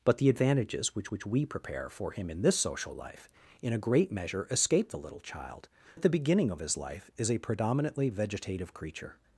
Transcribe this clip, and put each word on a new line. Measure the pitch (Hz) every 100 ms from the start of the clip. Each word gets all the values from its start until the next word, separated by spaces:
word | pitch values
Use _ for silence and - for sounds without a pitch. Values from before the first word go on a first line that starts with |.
But | - 117
the | 139
advantages | 120 131 139 110 69 -
which | - -
which | 98 101
we | 123
prepare | 147 - - 69 65
for | - 87
him | - 87
in | 80
this | 135 -
social | 87 69 -
life, | - 64 - - _ - -
in | 123
a | 113
great | 113 123 -
measure | 104 87 95 -
escape | 120 - 160 220
the | 73
little | 76 143
child, | - 156 135 - - _ -
at | -
the | 180
beginning | 160 143 185 135
of | 80
his | 78 73
life | 69 76 - -
is | 113
a | 113
predominantly | - 110 110 139 147 - 135
vegetative | 101 104 101 - 92 90
creature. | - 80 - - - _